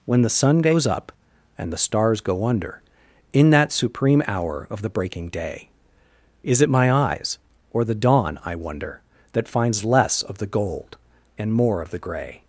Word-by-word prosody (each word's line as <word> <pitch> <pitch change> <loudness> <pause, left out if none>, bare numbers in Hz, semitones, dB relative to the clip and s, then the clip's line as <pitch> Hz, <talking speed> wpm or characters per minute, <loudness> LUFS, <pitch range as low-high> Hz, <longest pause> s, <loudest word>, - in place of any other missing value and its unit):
When 125 0 +3
the 115 - +1
sun 145 +7 +4
goes 160 -3 +3
up, - - -4 0.5
and - - -7
the - - -7
stars 110 0 +1
go 95 +1 -2
under, 115 -7 -3 0.5
In 145 +3 +7
that 150 0 +5
supreme 135 +4 +2
hour 90 -5 -5
of 110 - -8
the 110 - -4
breaking 90 -3 -6
day, - - -9 0.7
Is 125 0 +2
it 150 0 +5
my 130 -1 +4
eyes, 140 +1 0 0.3
or 115 +1 0
the 115 -1 -3
dawn 125 +4 +2
I 85 0 -6
wonder, 85 -3 -10 0.3
That - - -2
finds 115 -3 0
less 125 +3 +3
of 100 - -13
the 105 - -6
gold, 105 -1 -5 0.4
and 110 +1 -3
more 115 -6 +1
of 80 - -12
the - - -8
gray? - - -9
115 Hz, 185 wpm, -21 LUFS, 105-135 Hz, 0.7 s, In